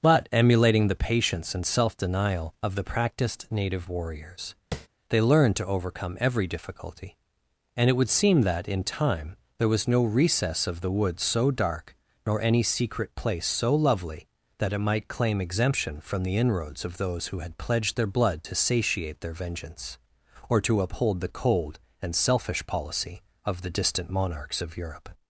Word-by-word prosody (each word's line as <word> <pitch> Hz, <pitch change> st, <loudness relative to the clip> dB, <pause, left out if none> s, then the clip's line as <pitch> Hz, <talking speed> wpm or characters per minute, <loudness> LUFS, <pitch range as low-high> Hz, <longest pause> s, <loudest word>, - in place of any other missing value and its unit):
But, 160 Hz, 0 st, +6 dB
emulating 115 Hz, -2 st, +6 dB
the 95 Hz, -, 0 dB
patience 115 Hz, -8 st, 0 dB
and 90 Hz, -2 st, -4 dB
self 115 Hz, +2 st, +2 dB
denial 95 Hz, -3 st, -2 dB
of 105 Hz, -, -2 dB
the 100 Hz, 0 st, -3 dB
practiced 115 Hz, +3 st, -3 dB
native 95 Hz, -4 st, -3 dB
warriors, 85 Hz, 0 st, -8 dB, 0.5 s
they 115 Hz, -1 st, +3 dB
learned 130 Hz, -4 st, +5 dB
to -, -, -2 dB
overcome 90 Hz, -1 st, -5 dB
every 120 Hz, -5 st, +1 dB
difficulty; -, -, -11 dB, 0.6 s
and 120 Hz, +1 st, +4 dB
it 130 Hz, -, +4 dB
would 130 Hz, 0 st, +2 dB
seem 190 Hz, -, +6 dB
that, 90 Hz, -2 st, -2 dB
in 95 Hz, -2 st, -3 dB
time, 95 Hz, -, -2 dB, 0.2 s
there 115 Hz, -, +2 dB
was 110 Hz, 0 st, +1 dB
no 120 Hz, 0 st, +4 dB
recess 115 Hz, -, +2 dB
of 85 Hz, -1 st, -6 dB
the 95 Hz, -1 st, -3 dB
woods 95 Hz, -4 st, -1 dB
so 120 Hz, +4 st, +4 dB
dark, 85 Hz, -, -3 dB, 0.3 s
nor 105 Hz, 0 st, 0 dB
any 115 Hz, +1 st, +3 dB
secret 115 Hz, +1 st, -1 dB
place 85 Hz, -, -2 dB
so 120 Hz, +4 st, +3 dB
lovely, 110 Hz, -, 0 dB, 0.3 s
that 105 Hz, -2 st, -1 dB
it 105 Hz, -, -1 dB
might 105 Hz, +1 st, -1 dB
claim 110 Hz, -5 st, -1 dB
exemption 90 Hz, -, 0 dB
from 95 Hz, +4 st, -5 dB
the 95 Hz, +2 st, -2 dB
inroads 90 Hz, -, -1 dB
of 90 Hz, +1 st, -8 dB
those 90 Hz, -3 st, -2 dB
who 95 Hz, -, -7 dB
had 80 Hz, 0 st, -11 dB
pledged 115 Hz, -3 st, -1 dB
their 115 Hz, -4 st, 0 dB
blood 95 Hz, -7 st, 0 dB
to -, -, -10 dB
satiate 100 Hz, -10 st, +1 dB
their 85 Hz, -1 st, -8 dB
vengeance, 85 Hz, -7 st, -8 dB, 0.5 s
or -, -, +3 dB
to 110 Hz, -4 st, +2 dB
uphold 95 Hz, 0 st, -2 dB
the 90 Hz, -, -4 dB
cold -, -, -1 dB, 0.2 s
and 85 Hz, 0 st, -3 dB
selfish 125 Hz, -1 st, +2 dB
policy -, -, -4 dB, 0.2 s
of 90 Hz, -4 st, -4 dB
the 90 Hz, -1 st, -7 dB
distant 90 Hz, -1 st, 0 dB
monarchs 90 Hz, -6 st, -2 dB
of 85 Hz, -1 st, -8 dB
Europe. 85 Hz, -2 st, -10 dB
100 Hz, 175 wpm, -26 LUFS, 85-115 Hz, 0.6 s, But